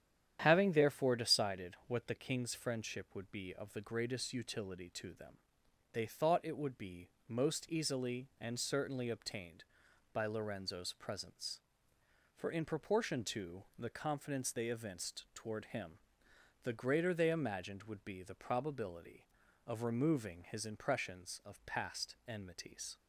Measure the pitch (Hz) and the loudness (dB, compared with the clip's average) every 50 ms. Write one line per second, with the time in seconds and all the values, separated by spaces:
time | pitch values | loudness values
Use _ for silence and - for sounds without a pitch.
0 | _ _ _ _ _ _ _ - - 151 165 180 202 196 160 151 143 147 - - | _ _ _ _ _ _ _ 6 8 10 10 10 8 8 8 8 8 8 6 4
1 | 143 131 123 113 117 - - - 110 101 95 92 92 87 - - - - 123 117 | 4 4 4 4 4 4 4 4 4 0 0 -4 -6 -8 -10 -14 -6 -2 -2 -2
2 | - - 113 - - - 131 127 123 113 - - - 127 117 113 104 - - 104 | 0 -2 -4 -4 -2 -2 -2 0 0 -2 -6 -4 -2 -2 -2 -2 -4 -4 -6 -6
3 | 95 _ - 101 95 - - 104 95 92 - - 104 101 - 110 104 - 113 117 | -8 _ -8 -10 -8 -6 -6 -6 -6 -6 -8 -8 -10 -8 -8 -8 -6 -2 -2 0
4 | 117 123 131 127 - - - 123 113 - - 117 104 95 92 90 90 87 _ - | 0 0 0 -2 -4 -4 -4 -4 -4 -2 -4 -4 -4 -4 -6 -8 -10 -10 _ -10
5 | - 92 80 - - 67 62 _ _ _ _ _ _ _ _ _ _ _ - 117 | -10 -10 -12 -12 -16 -18 -18 _ _ _ _ _ _ _ _ _ _ _ -4 -4
6 | 113 104 - - 156 160 175 175 - 165 143 120 151 135 127 - 110 92 90 87 | -2 -2 -2 2 4 4 4 4 2 -2 -4 -2 -2 -4 -4 -4 -8 -8 -8 -10
7 | 90 - _ _ _ - 113 120 131 - - - - - 165 160 151 - 139 131 | -14 -16 _ _ _ -4 2 4 4 4 2 0 -4 -2 -2 0 0 0 0 0
8 | 127 123 123 123 135 - _ _ 117 117 120 120 - - - 139 131 120 135 127 | 0 0 -2 -2 -6 -10 _ _ -4 -4 -2 -2 0 2 2 2 2 0 -2 -2
9 | 123 120 113 - - - - 107 90 85 80 - - _ _ _ - - - _ | 0 0 -2 -2 -4 -8 -8 -6 -8 -10 -14 -18 -20 _ _ _ -20 -20 -20 _
10 | _ _ _ 120 110 107 107 110 107 107 101 95 95 92 101 87 90 - - _ | _ _ _ 0 0 2 0 0 -2 -2 -2 -2 -2 -4 -4 -4 -6 -6 -8 _
11 | - - 107 95 92 90 - _ - - - - _ _ _ _ _ _ _ _ | -6 -6 -6 -6 -6 -10 -10 _ -8 -8 -8 -8 _ _ _ _ _ _ _ _
12 | _ _ _ _ _ _ _ - - - - 165 160 - 165 147 - - 208 226 | _ _ _ _ _ _ _ -6 -4 -2 0 0 0 0 -2 -4 2 2 2 2
13 | 226 - 165 127 107 - - 120 95 85 85 95 - - _ - 117 110 _ - | 4 2 -2 -2 -2 -2 -4 -4 -4 -6 -8 -12 -14 -16 _ -8 -8 -6 _ -2
14 | - 156 147 139 - - 143 131 123 - - 127 113 117 120 113 113 104 92 90 | -2 -2 -2 -2 -2 -4 -4 -2 -2 -2 -2 0 0 0 -2 -2 -4 -8 -6 -6
15 | - - - - - _ _ - - 113 110 110 104 - - 117 95 82 82 - | -8 -8 -8 -10 -14 _ _ -10 -6 -4 -4 -4 -4 -4 -6 -6 -6 -6 -12 -16
16 | _ _ _ _ _ - - - - - _ _ - 131 113 110 - 127 139 165 | _ _ _ _ _ -20 -20 -20 -20 -20 _ _ -4 -4 -4 0 4 4 4 6
17 | 170 185 180 160 165 160 165 165 143 113 101 92 92 101 98 98 101 107 110 101 | 6 4 4 4 4 4 4 4 2 0 0 -2 -4 -6 -8 -8 -6 -8 -8 -8
18 | _ 107 95 92 90 92 92 _ - - 123 123 139 156 143 123 110 92 85 85 | _ -8 -8 -8 -8 -10 -12 _ -2 0 0 2 2 0 -2 -2 -4 -4 -4 -10
19 | - - - - - _ _ _ _ - _ _ _ - 117 110 120 117 117 120 | -12 -14 -18 -18 -20 _ _ _ _ -20 _ _ _ -6 -4 0 0 2 4 4
20 | 143 160 160 135 104 101 85 87 90 - - 110 107 110 107 - - - 135 131 | 6 6 4 4 2 -4 -8 -8 -10 -8 -6 -4 -4 -4 -6 -2 0 2 2 2
21 | - - 92 90 - - - - _ 101 101 - - - - 127 104 90 - - | 0 -6 -8 -12 -10 -12 -12 -12 _ -14 -16 -14 -10 -4 -2 -2 -2 -2 -4 -6
22 | - - - _ _ - 113 104 98 90 87 - - 104 - - - - - _ | -6 -6 -8 _ _ -8 -8 -6 -8 -8 -10 -12 -14 -14 -12 -10 -10 -10 -10 _
23 | _ | _